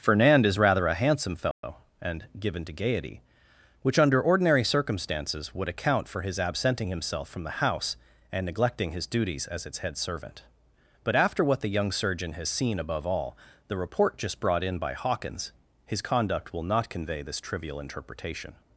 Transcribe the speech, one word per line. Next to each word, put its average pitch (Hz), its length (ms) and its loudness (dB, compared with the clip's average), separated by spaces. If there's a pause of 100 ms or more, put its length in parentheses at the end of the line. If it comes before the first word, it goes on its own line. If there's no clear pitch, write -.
Fernand 113 460 8
is 98 120 2
rather 95 280 6
a 80 80 2
handsome 98 420 0
fellow, - 400 -6 (240)
and 85 240 -6 (160)
given 87 240 -4
to 80 80 -10
gaiety; 78 480 -4 (600)
which, 135 160 2
under 143 200 6
ordinary 165 460 4
circumstances, 82 880 -2
would 90 140 -2
account 113 400 -2
for 92 140 -6
his 95 180 -4
absenting 104 480 0
himself 82 400 -4
from 87 160 -8
the 76 160 -8
house, 107 380 -2 (340)
and 92 140 -2
neglecting 95 460 0
his 85 140 -6
duties 92 400 -2
as 85 220 -8
its - 140 -12
head 80 180 -6
servant. - 460 -8 (600)
But 113 120 0
after 175 280 4
what 139 180 2
the 101 140 -2
young 101 160 2
surgeon 87 420 -2
has 82 140 -8
seen 113 300 -2
above 80 300 -4
all 80 280 -4 (340)
the 98 80 -4
report - 400 0
just - 220 -6
brought 87 220 2
in 92 160 -2
by 76 160 -4
Hawkins - 580 -4 (320)
his - 180 -4
conduct 101 520 0
will 82 100 -4
not 110 260 0
convey 78 340 -6
this 73 160 -8
trivial 80 400 -6
interpretation. - 760 -10 (220)